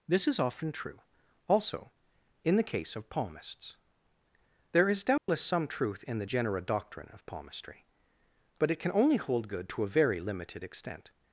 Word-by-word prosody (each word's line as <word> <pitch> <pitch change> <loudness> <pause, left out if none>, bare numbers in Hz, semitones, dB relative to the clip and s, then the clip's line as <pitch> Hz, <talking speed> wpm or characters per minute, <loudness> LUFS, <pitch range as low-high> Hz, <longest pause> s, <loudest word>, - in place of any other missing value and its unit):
This 185 - +4
is 290 - +4
often 140 +6 -1
true, - - -8 0.5
also, - - +2 0.5
in 165 +4 +4
the 225 +1 +3
case - - -2
of - - -10
palmists. - - -6 0.9
There 175 +3 +6
is 200 -1 +3
doubtless 255 - +2
some 170 -4 +2
truth 100 -7 -3
in 120 - -4
the 105 - -3
genera! 100 -3 -1
doctrine 105 +2 -4
of - - -22
palmistry, - - -11 0.7
but 155 +1 +3
it 165 - -1
can 175 - -2
only 260 +8 +6
hold 120 - -2
good 90 -3 -6
to 110 - -2
a 100 - -4
very 145 - +4
limited 90 -2 -7
extent. - - -8
150 Hz, 170 wpm, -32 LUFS, -, 0.9 s, There